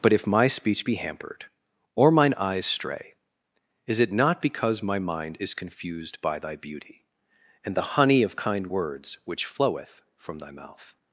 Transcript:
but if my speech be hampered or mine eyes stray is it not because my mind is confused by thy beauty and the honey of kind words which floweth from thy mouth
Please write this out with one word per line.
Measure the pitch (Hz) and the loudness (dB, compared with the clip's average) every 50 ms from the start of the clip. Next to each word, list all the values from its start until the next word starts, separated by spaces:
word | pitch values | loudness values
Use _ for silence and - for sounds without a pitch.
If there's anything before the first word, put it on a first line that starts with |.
but | - 110 107 | 6 4 4
if | 101 - | 4 2
my | 101 98 110 120 | 2 4 4 4
speech | 131 - - - 110 104 - - | 4 2 0 -2 -2 -2 -2 -2
be | 120 113 | -4 -4
hampered | 92 - 80 76 - - - - _ - - _ _ _ _ _ _ _ _ _ | -4 -6 -10 -10 -10 -14 -14 -14 _ -18 -20 _ _ _ _ _ _ _ _ _
or | - 127 156 | 6 6 8
mine | 165 156 143 143 131 | 8 8 6 4 4
eyes | - 98 95 95 95 92 | 0 -2 -2 -2 -2 -2
stray | - - - - - 69 - - - _ _ _ _ _ _ _ _ _ _ _ _ _ _ _ | -2 -4 -4 -4 -8 -8 -8 -10 -16 _ _ _ _ _ _ _ _ _ _ _ _ _ _ _
is | - 113 110 | -2 2 2
it | 120 95 98 | 4 4 4
not | 110 135 156 170 - | 2 4 4 2 0
because | - 147 - - - 113 113 101 | -2 -4 -2 0 0 0 0 0
my | 104 98 98 101 | -2 -2 -2 -2
mind | 92 87 82 80 78 80 80 - | -2 -2 -4 -4 -6 -8 -8 -6
is | 98 87 - | -6 -6 -6
confused | - 90 90 - - - 87 85 82 80 80 - - | -8 -10 -12 -12 -10 -10 -8 -8 -8 -10 -12 -12 -4
by | - 80 76 76 | -4 -4 -4 -4
thy | 78 78 78 | -8 -10 -10
beauty | 76 - 73 76 73 - - - _ _ _ _ _ _ _ _ _ _ _ _ _ _ | -10 -12 -12 -12 -12 -14 -16 -20 _ _ _ _ _ _ _ _ _ _ _ _ _ _
and | 104 95 | -4 -4
the | - - - - | -4 -4 0 2
honey | 151 139 135 139 131 | 4 6 6 6 6
of | 113 95 - | 4 2 -2
kind | - - 107 101 101 92 90 | -4 -4 -2 -2 -2 -4 -4
words | 92 95 85 76 69 69 - - - _ _ | -4 -4 -4 -4 -6 -10 -12 -14 -14 _ _
which | - 85 - - | -10 -8 -6 -8
floweth | - - - 139 123 82 67 - - - _ _ _ _ | -10 -2 0 0 0 0 -4 -10 -14 -20 _ _ _ _
from | _ - - 80 76 | _ -12 -12 -10 -10
thy | 76 73 | -12 -14
mouth | 69 71 - - - _ - - _ _ _ _ | -14 -16 -16 -18 -18 _ -20 -20 _ _ _ _